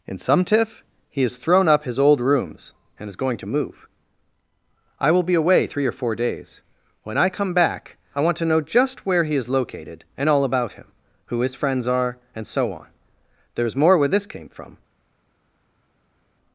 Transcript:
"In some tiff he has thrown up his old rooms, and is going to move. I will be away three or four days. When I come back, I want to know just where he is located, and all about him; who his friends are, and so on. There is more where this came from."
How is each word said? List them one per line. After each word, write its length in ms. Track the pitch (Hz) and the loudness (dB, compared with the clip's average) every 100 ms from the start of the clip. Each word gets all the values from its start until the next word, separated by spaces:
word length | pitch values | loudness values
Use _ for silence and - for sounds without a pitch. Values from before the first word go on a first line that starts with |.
| - | -10
"In 100 | 95 | -8
some 260 | - 156 | 2 2
tiff 400 | 185 220 226 - _ _ _ | 4 0 0 -8 _ _ _
he 120 | - | -2
has 160 | 123 - | -2 -2
thrown 300 | - 185 180 | 2 2 4
up 160 | 151 | 2
his 160 | 131 120 | 0 2
old 220 | 143 139 | 4 4
rooms, 520 | 123 143 90 - - _ _ _ | 2 0 -2 -10 -20 _ _ _
and 80 | 104 | -12
is 80 | |
going 220 | 95 131 117 | -6 -4 -4
to 80 | |
move. 420 | 101 143 98 - - _ _ _ _ _ _ _ _ _ _ _ | -4 -4 -4 -10 -20 _ _ _ _ _ _ _ _ _ _ _
I 120 | 139 | 2
will 120 | 180 | 2
be 100 | 170 | 2
away 340 | 175 156 180 | 0 4 2
three 200 | 113 147 | 2 -2
or 60 | 135 | -4
four 240 | - 120 | -2 -4
days. 460 | 110 120 82 - - _ _ _ _ | -2 -2 -4 -10 -20 _ _ _ _
When 140 | - 117 | -6 0
I 120 | 180 | 0
come 240 | - 196 | 0 -2
back, 440 | 175 151 92 - - _ | 2 0 0 -14 -20 _
I 60 | 143 | -2
want 160 | 160 170 | 0 0
to 80 | |
know 160 | 165 160 | 0 0
just 440 | 147 233 262 - | 2 0 0 -4
where 200 | 196 180 | -2 0
he 100 | 156 | 0
is 140 | 147 120 | -2 0
located, 560 | 135 127 87 80 82 - - | -2 -2 -8 -12 -16 -18 -4
and 120 | 147 | 0
all 160 | 143 | 2
about 280 | 135 127 117 | 2 -2 -4
him; 120 | - - _ _ _ | -8 -20 _ _ _
who 160 | _ 120 | _ -2
his 140 | 127 | -2
friends 300 | - 139 131 | -2 -2 -2
are, 320 | 120 127 123 123 _ | 0 0 -2 -6 _
and 120 | 110 107 | -12 -6
so 260 | 139 120 | -2 -2
on. 160 | 82 - _ _ _ _ _ _ | -4 -14 _ _ _ _ _ _
There 100 | - | -4
is 100 | 120 | -2
more 220 | 113 156 180 | 2 4 4
where 120 | 143 | 4
this 180 | 196 202 | 0 -4
came 220 | - 80 | -16 -16
from." 280 | - - - _ _ _ _ _ _ _ _ _ _ _ _ _ _ _ _ _ | -16 -18 -18 _ _ _ _ _ _ _ _ _ _ _ _ _ _ _ _ _